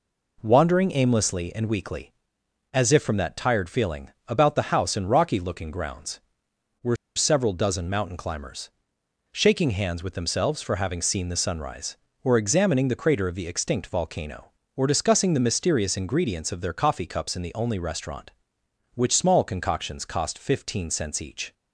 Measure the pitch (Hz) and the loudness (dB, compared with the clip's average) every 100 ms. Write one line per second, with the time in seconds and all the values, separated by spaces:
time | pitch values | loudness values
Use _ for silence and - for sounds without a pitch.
0 | _ _ _ - 110 123 170 180 190 139 | _ _ _ -10 6 6 8 4 2 4
1 | 127 117 - 92 87 113 110 107 - 78 | 4 4 2 -2 -4 -4 -2 -2 -2 -10
2 | - _ _ _ _ _ _ 127 120 143 | -10 _ _ _ _ _ _ 0 4 4
3 | - 104 82 - 127 113 87 - 101 73 | 4 0 0 -2 0 0 0 0 0 -2
4 | 69 _ - 117 147 - - 160 101 110 | -10 _ -4 4 4 4 0 0 0 -2
5 | 92 135 165 104 87 82 80 82 76 65 | 2 4 4 0 -2 -8 -8 -6 -8 -8
6 | - - _ _ _ _ _ _ 120 120 | -12 -14 _ _ _ _ _ _ -2 -2
7 | _ - - 147 120 87 104 92 87 101 | _ -2 2 4 2 2 0 0 -2 -2
8 | 92 87 90 78 67 - - _ _ _ | -4 -6 -6 -8 -10 -14 -16 _ _ _
9 | _ _ _ - 208 208 156 95 95 85 | _ _ _ 2 2 4 0 0 -2 -2
10 | 98 - 85 - 127 151 - 98 95 87 | -6 -6 -4 0 0 -2 -4 -2 -2 -2
11 | - 101 90 87 - 82 69 62 - - | -2 -2 -2 -2 -2 -4 -8 -10 -12 -12
12 | _ _ 135 120 104 156 202 131 135 117 | _ _ 2 2 4 2 4 2 0 0
13 | 160 127 92 90 85 - - 123 - 90 | 2 2 0 -4 -6 -6 -2 -4 -2 -4
14 | 80 - 76 64 - _ _ - 135 139 | -4 -6 -10 -12 -18 _ _ -2 0 2
15 | - 214 190 147 120 - 180 139 98 - | 4 2 4 4 2 2 2 2 0 -2
16 | 92 147 160 85 78 90 90 - 151 - | -2 -2 -2 -4 -6 -6 -6 0 0 0
17 | 85 - - 92 87 - 120 101 85 78 | -6 -6 -6 -6 -6 -4 -2 -2 -4 -6
18 | - 69 - _ _ _ _ _ _ - | -8 -12 -14 _ _ _ _ _ _ -2
19 | 123 - 180 175 104 92 - 80 - 71 | 0 2 4 4 2 -2 -2 -2 -6 -10
20 | - 90 78 - - 135 - 104 82 - | -6 -4 -4 -6 -2 -2 -2 -6 -4 -4
21 | 78 - 76 - - _ _ | -4 -6 -8 -10 -12 _ _